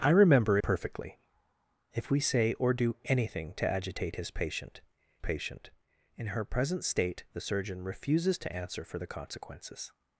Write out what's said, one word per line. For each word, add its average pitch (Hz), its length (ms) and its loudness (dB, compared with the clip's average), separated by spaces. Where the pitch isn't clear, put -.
"I 143 80 2
remember 143 540 8
perfectly. - 560 -2
If - 200 -4
we 143 80 4
say 113 340 2
or 127 180 2
do 120 220 2
anything 104 480 -2
to - 140 0
agitate 92 460 -4
his 87 160 -6
patient - 520 -6
patient, - 540 -6
in 110 120 -6
her 104 160 -4
present 139 400 -2
state, - 400 -2
the - 60 -6
surgeon 95 440 -4
refuses 160 540 0
to - 140 -8
answer 87 300 -8
for 82 160 -8
the 87 80 -6
consequences." - 880 -12